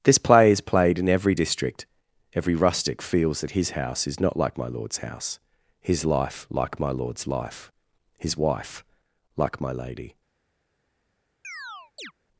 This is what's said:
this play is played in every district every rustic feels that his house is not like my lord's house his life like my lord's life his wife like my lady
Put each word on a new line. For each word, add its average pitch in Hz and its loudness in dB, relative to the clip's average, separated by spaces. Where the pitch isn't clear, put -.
this 139 6
play 113 8
is 101 4
played 87 4
in 90 0
every 92 4
district 80 -2
every 87 0
rustic 82 0
feels 80 0
that 73 -8
his 90 0
house 65 -6
is 71 -8
not - 0
like 76 -2
my 62 -4
lord's 60 -8
house - -10
his 85 0
life 69 0
like - -4
my 71 -2
lord's 62 -6
life 62 -8
his 78 -6
wife 73 -4
like 71 -2
my 65 -4
lady 62 -10